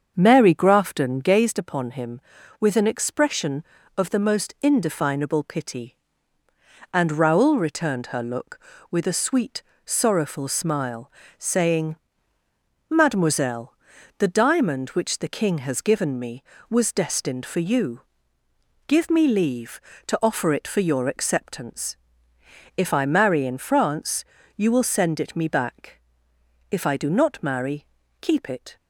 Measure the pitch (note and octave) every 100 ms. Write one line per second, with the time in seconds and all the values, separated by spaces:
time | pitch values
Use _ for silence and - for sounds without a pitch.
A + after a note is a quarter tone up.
0 | _ - G3 C4 G#3 D#3 F#3 G3+ F#3 -
1 | C3 C3 C3+ G3+ A#3 - F3+ C#3+ B2 B2+
2 | A#2+ A#2+ _ - - _ G#3+ A3 G#3 A3+
3 | - - D4 - D#3 C#3 - _ _ -
4 | F#3 G#3 G#3 G#3+ - - C#4+ C#4 E3 -
5 | D3 C#3+ D3 D#3 - E3 - B2+ A#2+ _
6 | _ _ _ _ _ _ _ _ - F3+
7 | E3+ D3+ D#3+ E3 C#4+ C#4+ D#3+ - D#3+ B2+
8 | B2 B2+ A#2+ B2 - - - - _ F3
9 | F#3 E3+ - C4 A3+ - _ _ - -
10 | A#3+ F#3+ D3 - C3+ - E3 D3 B2+ A#2
11 | C3 _ - _ - F#3+ E3+ D#3+ D#3+ D#3
12 | _ _ _ _ _ _ _ _ _ D#4+
13 | D4 G3+ D#3+ - C3 A#2 A#2 _ _ -
14 | - _ G3 G#3 B3 E4+ G#3 C3+ C3 F3+
15 | F#3 - E3 - G#3+ E3 C3 B2+ - G#3+
16 | E3 B2+ A#2+ A#2+ _ - _ A#3 A3+ -
17 | E3+ - C#3 B2+ - F3 E3+ B3+ D#3+ A#2
18 | _ _ _ _ _ _ _ _ - D#4
19 | E4 E4 D#4 G#3 D#3+ A#2+ A#2 - - -
20 | - - A3 - E3+ C#3+ - - F3 C3+
21 | B2+ - - E3+ _ - - - - -
22 | _ _ _ _ _ - - - F#3 D3+
23 | C#3 E3+ G#3+ D#3+ C3 B2+ - C#4 F3+ D3+
24 | - - - _ _ - G#3+ A#3+ A#3+ -
25 | E3+ D#3 C#3+ E3+ D#3+ D3 B2 _ - -
26 | _ _ _ _ _ _ _ G3 D#3+ C#3
27 | D3 G3 D4+ - C#3+ C3 C3 D3 _ _
28 | _ _ - D#4 - B2+ - -